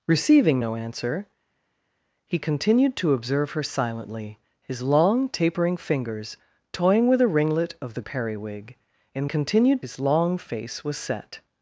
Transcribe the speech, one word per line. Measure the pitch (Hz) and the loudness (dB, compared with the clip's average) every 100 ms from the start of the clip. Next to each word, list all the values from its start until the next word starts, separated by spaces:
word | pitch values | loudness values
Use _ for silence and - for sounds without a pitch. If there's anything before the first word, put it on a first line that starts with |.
| - | 2
Receiving | 160 - 302 190 131 | 0 6 6 6 2
no | 117 | 0
answer, | 113 113 113 123 156 208 _ _ _ _ _ _ _ _ _ _ | -4 -6 -6 -4 -4 -8 _ _ _ _ _ _ _ _ _ _
he | 165 | -4
continued | - 147 - 233 269 - | -2 0 2 4 4 2
to | 165 | 2
observe | 131 117 139 147 | 0 0 -2 -2
her | 156 | -4
silently, | 143 - 120 113 - 110 107 107 _ _ | -4 -4 -4 -4 -8 -10 -10 -14 _ _
his | - 123 | -10 -6
long, | 127 147 180 240 269 | 2 4 4 2 -2
tapering | - 170 165 175 180 | 0 -2 0 -2 -2
fingers | - 143 113 107 107 - _ _ _ | -2 -2 -2 -8 -10 -16 _ _ _
toying | - 180 208 240 | 0 2 4 4
with | 254 | 4
a | 240 | 4
ringlet | 151 156 156 170 - | 4 2 0 -2 -6
of | 127 | -8
the | 110 | -8
periwig | 107 135 117 107 107 104 110 - _ _ _ 139 | -8 -6 -4 -6 -8 -10 -14 -20 _ _ _ -6
in | |
continued | 143 151 143 220 247 277 | -4 -2 0 2 4 2
his | - - | -4 -4
long | 135 156 170 180 | 0 2 2 -2
face | - 113 117 - | -6 -8 -8 -8
was | 147 143 | -8 -8
set. | - 110 - - _ _ | -6 -6 -6 -20 _ _